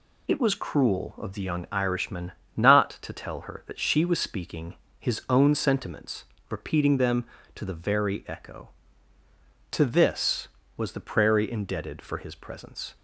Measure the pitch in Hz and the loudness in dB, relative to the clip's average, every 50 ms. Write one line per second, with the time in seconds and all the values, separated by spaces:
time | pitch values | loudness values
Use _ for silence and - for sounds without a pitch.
0 | _ _ _ _ _ - 190 - 247 214 - - - - - 151 135 113 95 90 | _ _ _ _ _ -4 0 2 2 0 0 -2 -6 -2 2 4 4 4 2 2
1 | - - - - - 98 95 101 95 92 90 87 - - 101 101 98 95 92 90 | -2 -8 -8 -10 -10 -8 -6 -4 -4 -2 -2 -4 -4 -4 -2 0 0 0 0 -2
2 | - - 92 87 87 92 - _ _ _ _ - 110 131 143 143 - - - - | -2 -6 -6 -8 -8 -8 -10 _ _ _ _ 4 8 8 8 8 6 2 -6 -14
3 | - - - - - 87 80 71 - - - - - - - - - - - 151 | -12 -12 -12 -10 -8 -8 -8 -8 -8 -10 -12 -12 -12 -12 -8 -6 -4 0 2 2
4 | 170 175 175 - - - - 98 87 - - 82 80 85 - - _ _ _ _ | 2 2 0 -2 -2 -4 -4 -6 -6 -6 -8 -8 -8 -10 -10 -14 _ _ _ _
5 | - 123 113 - - - 127 131 143 143 147 - - 143 139 139 - 90 - - | -2 -2 -2 -2 -2 2 4 4 6 4 4 2 2 0 0 0 -2 -8 -10 -10
6 | - - - - - _ - _ _ _ 110 - _ - - 151 139 143 143 127 | -12 -14 -14 -16 -16 _ -20 _ _ _ -10 -8 _ 0 0 2 4 4 4 4
7 | 127 123 120 123 117 - - - - _ _ - 104 92 87 80 82 101 104 104 | 4 2 2 0 -2 -4 -18 -20 -20 _ _ -8 -6 -6 -6 -4 -2 0 0 0
8 | 104 101 98 - - - 82 - - - - - - - - _ _ _ _ _ | 0 0 -2 -4 -6 -10 -10 -10 -12 -16 -16 -16 -16 -18 -20 _ _ _ _ _
9 | _ _ _ _ _ _ _ _ _ _ _ _ _ _ - - 147 123 117 165 | _ _ _ _ _ _ _ _ _ _ _ _ _ _ 0 0 0 2 6 4
10 | 165 104 - - - - - - - - _ _ _ _ _ - 113 - - 101 | 4 4 2 -2 -4 -4 -4 -4 -8 -14 _ _ _ _ _ -6 -6 -6 -6 -10
11 | - - - 113 107 110 110 107 104 - 117 107 101 - 95 82 76 76 71 - | -12 0 2 4 4 6 4 4 2 0 -2 -4 -4 -4 -4 -4 -4 -6 -10 -10
12 | - - - 80 - 80 - - - - - - - - - - - - - _ | -10 -8 -8 -8 -8 -12 -14 -14 -14 -14 -14 -14 -14 -16 -12 -12 -12 -14 -14 _